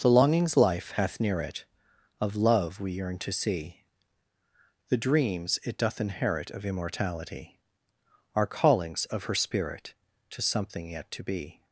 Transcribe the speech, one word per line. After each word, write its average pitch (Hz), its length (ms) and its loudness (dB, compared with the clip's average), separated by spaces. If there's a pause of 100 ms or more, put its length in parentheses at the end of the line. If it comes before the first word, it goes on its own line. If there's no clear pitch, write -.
The 123 180 8
longings 160 380 4
life 92 360 4
hath - 280 -2
near 101 220 0
it 76 240 -8 (560)
Of 107 160 -2
love 101 420 2
we 95 140 -4
yearn 92 260 -4
to - 140 -6
see; 87 480 -6 (1040)
The - 80 2
dreams 113 720 0
it 117 120 -6
doth - 240 -2
inherit 98 520 -2
Of 98 120 -10
immortality; 87 960 -6 (760)
Are 107 100 4
callings 90 600 2
of 104 180 -6
her 101 100 -4
spirit - 600 -4 (340)
To - 120 -10
something 98 460 -4
yet 82 220 -10
to - 140 -12
be. 85 380 -6 (100)